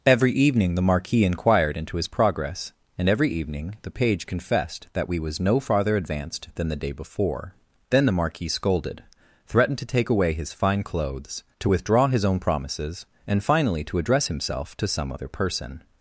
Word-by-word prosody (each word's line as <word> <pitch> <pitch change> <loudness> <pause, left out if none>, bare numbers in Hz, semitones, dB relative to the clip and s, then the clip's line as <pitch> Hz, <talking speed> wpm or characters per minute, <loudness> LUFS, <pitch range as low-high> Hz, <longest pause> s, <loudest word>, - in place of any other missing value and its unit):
Every 130 -1 +7
evening 120 -10 +4
the 90 - 0
marquis 95 +5 +3
inquired 90 -4 +3
into 80 +2 -6
his 85 - -1
progress, - - -1 0.2
and 90 - -1
every 145 +10 +4
evening 80 +4 -6
the - - -10
page 105 -11 0
confessed 90 -2 -3
that - - -2
we 90 -1 -2
was 80 -1 -5
no 100 +8 +3
farther 105 -5 +1
advanced 75 -7 -5
than 85 -2 -3
the 75 -2 -5
day 70 - -4
before; 70 - -5 0.4
then 135 +2 +6
the 95 - +2
marquis 85 0 -3
scolded, 90 -1 -1 0.4
threatened 140 - +3
to 130 - -7
take 120 -1 0
away 95 -9 +3
his 80 -2 -7
fine 100 +1 +1
clothes, 75 -8 -6 0.2
to - - -1
withdraw 105 +8 +4
his 125 -6 +1
own 95 -2 +2
promises, 75 0 -4 0.2
and 100 0 +1
finally 125 - +2
to - - -5
address 130 +10 +2
himself 75 -5 -5
to - - -2
some 70 -2 -2
other 65 - -9
person. - - -4
95 Hz, 185 wpm, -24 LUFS, 80-115 Hz, 0.4 s, Every